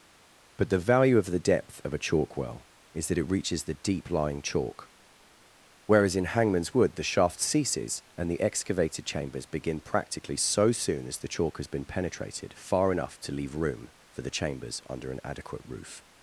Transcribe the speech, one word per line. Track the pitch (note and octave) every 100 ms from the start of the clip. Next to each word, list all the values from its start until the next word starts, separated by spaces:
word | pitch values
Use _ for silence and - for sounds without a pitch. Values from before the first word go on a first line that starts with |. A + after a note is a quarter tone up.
| _ - _ _ - -
But | G2
the | F#2+
value | F2+ B2+ C3 A#2+
of | F2+
the | F2
depth | G2+ F2 - -
of | -
a | D2
chalk | - D#2+ C#2 -
well | B1 A1+ - _ _
is | D#2+ D#2+
that | F2
it | E2
reaches | F#2+ - E2+
the | -
deep | D2+ - F#2 -
lying | E2+ D2+ C#2+
chalk, | - D#2+ C2 - - - - - - - - - - - -
whereas | G#2+ G2+
in | F#2 F2+
Hangman's | A#2 A2 F2+ E2+
Wood | C3 F#2+
the | -
shaft | - - F2+ -
ceases | - D3+ C3+ - A1+ - - -
and | F2
the | E2+
excavated | G#2 - - F2+ D#2+ -
chambers | - E2 C#2+ C2+ -
begin | D#2+ E2 D#2
practically | - G#2 - - - C#2+
so | - - A2
soon | A#2 - D2+ B1+
as | -
the | -
chalk | - D#2+ -
has | C#2+
been | D2 C2+
penetrated | F#2 F2+ - - - -
far | - - F#2+ F#2+
enough | F2+ C2 -
to | -
leave | C#2+ C#2 D2
room | D#2+ A1+ A#1 - -
for | -
the | B1+
chambers | - D#2+ C2 A#1 - -
under | B1+ C2
an | C2
adequate | - C#2 - -
roof. | - - - - - -